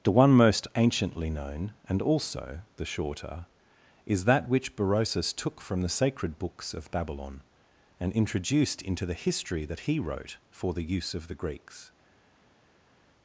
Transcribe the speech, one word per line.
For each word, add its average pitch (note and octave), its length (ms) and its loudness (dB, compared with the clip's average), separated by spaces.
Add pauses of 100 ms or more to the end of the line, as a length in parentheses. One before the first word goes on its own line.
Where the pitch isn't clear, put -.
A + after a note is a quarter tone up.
The G#2 80 4
one C3 200 8
most A#2 420 8
anciently G2 560 0
known, D2+ 460 -6 (120)
and F#2+ 140 0
also F2 600 -2 (160)
the D#2+ 80 -6
shorter, D2+ 600 -6 (580)
is F#2+ 220 -2
that A#2 240 4
which C3 260 0
Berosus G2+ 560 0
took - 300 -8
from F#2 220 -2
the F2 120 -2
sacred C3+ 440 -2
books - 340 -8
of D#2 160 -10
Babylon, C#2+ 540 -6 (560)
and F#2 140 -2
introduced A2 680 0
into F#2 240 -4
the E2+ 140 -4
history F2+ 460 -4
that E2 160 -8
he D#3 180 0
wrote D2 380 -8 (120)
for - 240 -4
the E2+ 100 -4
use E2+ 300 -4
of E2 140 -8
the E2 80 -10
Greeks. - 560 -10 (1300)